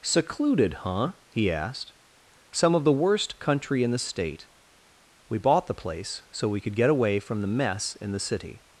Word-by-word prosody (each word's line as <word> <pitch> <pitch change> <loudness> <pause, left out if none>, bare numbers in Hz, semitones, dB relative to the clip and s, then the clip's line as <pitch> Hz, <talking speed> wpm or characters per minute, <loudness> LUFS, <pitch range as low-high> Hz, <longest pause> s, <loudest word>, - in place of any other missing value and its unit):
"Secluded, 295 -4 +2
huh?" 110 - -3
He 105 -5 +1
asked. 80 -2 -5 0.6
"Some 170 -1 +4
of 170 -3 +2
the 145 -3 +6
worst 200 +5 +2
country 140 -3 +1
in 120 - +1
the 120 - 0
state. - - -4 0.8
We - - -2
bought - - +4
the - - -6
place - - -7
so 110 - -2
we 100 -1 -3
could 105 0 -6
get 120 +2 +5
away 115 -9 +3
from 105 +1 -5
the 100 +2 -2
mess 120 -7 -1
in 105 -1 -8
the 100 - -3
city." - - -5
120 Hz, 185 wpm, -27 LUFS, 100-150 Hz, 0.8 s, the